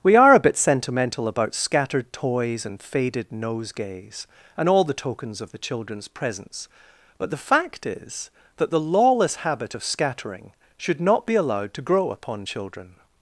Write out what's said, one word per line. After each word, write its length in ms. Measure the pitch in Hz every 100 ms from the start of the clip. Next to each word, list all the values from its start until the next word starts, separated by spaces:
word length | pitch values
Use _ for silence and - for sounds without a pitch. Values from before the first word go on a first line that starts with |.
We 120 | 190
are 180 | 220 269
a 60 | 254
bit 180 | 143 -
sentimental 680 | - 135 127 127 127 123 110
about 260 | 117 107
scattered 580 | - - 151 135 139 120
toys 540 | - 135 123 120 117
and 160 | 107 98
faded 460 | - 139 127 120 -
nosegays, 920 | 110 113 113 110 - 101 92 104 - - _ _ -
and 100 | 165
all 160 | 190
the 120 | 165
tokens 460 | 135 139 110 120 104
of 100 | 107
the 80 | -
children's 480 | - 120 110 104 -
presence; 600 | - 135 98 - - - _ - _ _ _
but 100 | -
the 80 | 160
fact 480 | - 294 349 -
is, 460 | - - - - - _ _ -
that 140 | 160
the 80 | 160
lawless 560 | 156 190 247 247 175
habit 400 | - 165 135 113
of 100 | 110
scattering 720 | - - 147 123 107 98 104 _ _ _
should 240 | - 156
not 240 | 175 214 -
be 100 | 220
allowed 380 | 151 101 104
to 80 | -
grow 300 | 135 190 170
upon 340 | 98 - 107
children. 480 | 98 - 98 95 92 92 _ _